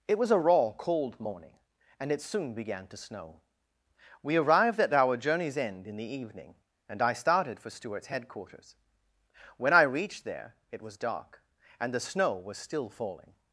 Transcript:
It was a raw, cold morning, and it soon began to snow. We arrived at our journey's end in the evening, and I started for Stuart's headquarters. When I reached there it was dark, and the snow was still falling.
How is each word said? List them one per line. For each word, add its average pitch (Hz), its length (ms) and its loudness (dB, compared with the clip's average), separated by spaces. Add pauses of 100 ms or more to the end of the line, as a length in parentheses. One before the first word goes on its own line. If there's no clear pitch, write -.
It 202 100 2
was 226 140 0
a 208 80 6
raw, 156 360 6
cold 151 480 -2
morning, 90 340 -10 (440)
and 139 120 -6
it 147 100 0
soon 147 340 -4
began 101 340 -6
to 107 80 -18
snow. 82 440 -14 (840)
We 151 140 0
arrived 185 440 4
at 151 120 2
our 131 240 4
journey's 147 400 -2
end 98 300 -4
in 104 100 -10
the 110 80 -8
evening, 110 500 -10 (340)
and 107 140 -4
I 120 100 2
started 160 480 0
for 110 100 -12
Stuart's 104 360 -10
headquarters. - 720 -12 (800)
When 131 160 4
I 170 100 10
reached 147 420 0
there 73 300 -10 (160)
it 113 100 -12
was 107 160 -14
dark, 110 460 -6 (380)
and 120 120 -2
the 120 80 -2
snow 185 340 0
was 95 240 -12
still 139 300 -6
falling. 98 440 -10 (200)